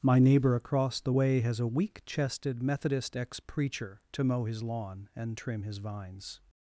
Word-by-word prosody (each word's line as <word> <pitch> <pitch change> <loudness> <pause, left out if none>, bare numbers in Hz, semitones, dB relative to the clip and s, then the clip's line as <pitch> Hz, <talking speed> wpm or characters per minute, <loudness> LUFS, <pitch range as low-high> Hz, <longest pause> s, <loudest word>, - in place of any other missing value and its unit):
My 130 -1 +7
neighbor 135 0 +8
across 130 +1 0
the 130 - -1
way 135 0 +4
has 120 0 0
a 120 - +1
weak 165 - -2
chested 135 -3 -3
Methodist 140 -2 -1
ex 125 0 -6
preacher 120 - -5
to 140 - -2
mow 125 -2 +2
his 110 0 -5
lawn 100 -4 -7
and 115 -1 -7
trim 110 -4 -6
his 105 0 -7
vines. 100 -2 -10
120 Hz, 180 wpm, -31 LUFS, 110-135 Hz, -, neighbor